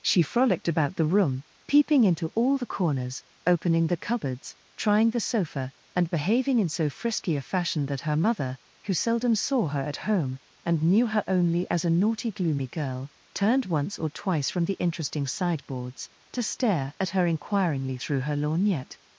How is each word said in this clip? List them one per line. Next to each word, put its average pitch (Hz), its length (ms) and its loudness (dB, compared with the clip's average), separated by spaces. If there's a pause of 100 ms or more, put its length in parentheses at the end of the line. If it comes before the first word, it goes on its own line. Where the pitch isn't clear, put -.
She - 220 2
frolicked 240 440 0
about 160 280 0
the 160 100 2
room, 151 380 0 (240)
peeping 285 360 4
into 165 300 2
all 262 240 2
the 262 80 -4
corners, 135 580 -2 (220)
opening 165 420 2
the 170 100 0
cupboards, - 580 -6 (220)
trying 214 340 2
the 233 100 -2
sofa, 147 520 -2 (220)
and 175 140 2
behaving 226 520 2
in 175 80 2
so 156 200 0
frisky - 460 -2
a 139 60 0
fashion 165 460 -2
that 139 200 -4
her 151 100 0
mother, 156 420 0 (260)
who 202 80 -2
seldom 233 420 0
saw 214 340 0
her 139 140 -2
at 143 240 -6
home, 143 320 0 (260)
and 165 180 2
knew 202 240 4
her 214 200 -2
only 175 420 0
as 170 160 0
a 170 60 2
naughty 214 400 0
gloomy 147 380 -2
girl, 135 420 -6 (240)
turned 240 300 2
once 170 340 -2
or 160 100 -2
twice 156 420 -2
from 170 140 0
the 190 100 0
interesting 160 520 -2
sideboards 131 840 -4 (200)
to 247 120 -4
stare 160 560 0
at 190 100 -2
her 185 160 0
inquiringly 151 720 0
through 135 260 -2
her 143 140 -2
lorgnette. 151 640 0 (220)